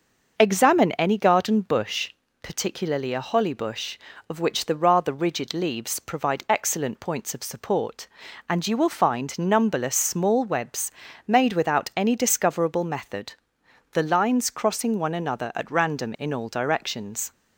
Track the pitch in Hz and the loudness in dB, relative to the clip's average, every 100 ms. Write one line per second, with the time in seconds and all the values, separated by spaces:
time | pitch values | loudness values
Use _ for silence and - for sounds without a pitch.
0 | _ _ _ - 214 190 262 349 190 - | _ _ _ 2 2 6 6 6 4 4
1 | 170 214 190 180 202 220 185 131 104 - | 0 4 4 4 4 0 2 0 0 -6
2 | - _ _ _ - - 185 - 170 143 | -8 _ _ _ -12 -6 -6 -4 -2 -2
3 | 131 127 - 226 202 131 110 113 - - | -2 -4 0 2 2 -2 -6 -6 -10 -12
4 | - - _ 160 170 - - 151 175 180 | -18 -20 _ -2 0 0 -2 2 4 4
5 | 151 139 170 - - 165 180 117 117 - | 2 0 -2 -2 -6 -2 -2 -4 -6 -8
6 | - 156 147 135 - 220 - 170 135 107 | -8 -4 -2 -2 0 0 0 -2 -4 -4
7 | - 147 - - - 127 - 185 113 - | -6 -6 -6 -10 -10 -12 -2 -2 -2 -8
8 | - - - - - 175 180 226 320 - | -20 -18 -20 -18 -4 -2 0 0 0 2
9 | 156 120 139 - 175 214 226 143 123 - | 2 2 -4 -2 2 4 4 0 -2 -2
10 | - 175 190 233 226 143 120 - - - | -2 0 2 2 0 -4 -4 -8 -8 -10
11 | - - - 233 254 180 160 147 - - | -20 -14 2 4 4 2 2 2 0 0
12 | 208 240 240 - 180 165 165 175 170 147 | 0 2 2 2 2 2 0 0 -2 -6
13 | - 101 104 - _ _ _ _ _ 160 | -8 -10 -10 -18 _ _ _ _ _ -2
14 | 156 175 220 247 - - 220 - 233 214 | 2 2 2 0 0 -2 -2 0 -2 -2
15 | 156 170 160 123 117 - 127 151 165 147 | -2 -2 -4 -4 -6 -6 -2 0 0 -2
16 | 117 107 147 135 113 120 131 160 - 120 | -6 -6 -6 -4 -4 -4 0 -2 -2 -8
17 | 101 110 - _ _ | -8 -8 -10 _ _